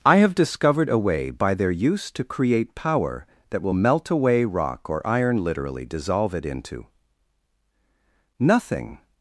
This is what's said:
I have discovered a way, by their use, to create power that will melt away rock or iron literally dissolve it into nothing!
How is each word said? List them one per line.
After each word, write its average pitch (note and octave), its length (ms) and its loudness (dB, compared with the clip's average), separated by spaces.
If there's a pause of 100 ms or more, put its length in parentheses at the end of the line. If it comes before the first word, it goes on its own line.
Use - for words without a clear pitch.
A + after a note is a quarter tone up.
I D#3+ 140 6
have G3+ 160 6
discovered D3+ 560 2
a A#2 100 2
way, D#2+ 320 0
by G2 240 0
their F#2+ 180 0
use, B2 400 -2
to - 120 -8
create A#2+ 520 -2
power F2 520 -4 (220)
that F#2+ 120 -4
will F#2 120 -2
melt A#2 400 2
away B2+ 340 2
rock D#2+ 460 -4
or D#2 160 -4
iron A#2+ 360 0
literally C#2 440 -6
dissolve F2+ 480 -2
it D#2 100 -6
into C2 400 -10 (1500)
nothing! A2 600 0 (220)